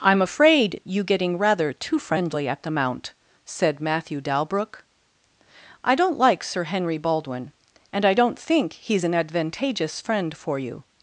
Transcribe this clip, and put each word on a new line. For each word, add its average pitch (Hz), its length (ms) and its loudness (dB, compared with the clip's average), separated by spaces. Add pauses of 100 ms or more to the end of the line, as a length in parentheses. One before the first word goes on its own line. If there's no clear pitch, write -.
"I'm 196 180 4
afraid 285 600 4
you 196 200 -2
getting 180 340 0
rather 180 340 2
too - 280 -4
friendly 156 480 -2
at 131 160 -4
the 160 80 -6
Mount," 131 420 -2 (320)
said 151 340 -2
Matthew 156 400 -4
Dalbrook. 156 640 -4 (1000)
"I 247 100 2
don't 339 240 2
like 240 260 4
Sir - 200 -4
Henry 170 340 -2
Baldwin, 151 540 -4 (420)
and 202 100 -2
I 196 120 6
don't 240 240 4
think 269 340 0
he's 190 320 -2
an 175 100 0
advantageous 165 880 -2
friend 185 360 -2
for 147 200 -4
you." 127 280 -8 (180)